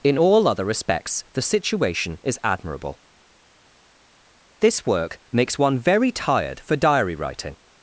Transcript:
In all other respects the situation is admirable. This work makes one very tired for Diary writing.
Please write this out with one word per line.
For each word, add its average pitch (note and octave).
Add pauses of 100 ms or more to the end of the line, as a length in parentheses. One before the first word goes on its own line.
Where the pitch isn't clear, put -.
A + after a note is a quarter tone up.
In C#3
all F#3
other G2
respects - (100)
the C3
situation A#2+
is B2+
admirable. D2 (1600)
This A3+
work E2+ (120)
makes B2
one C3+
very G#3
tired F#2
for -
Diary C3+
writing. D2 (260)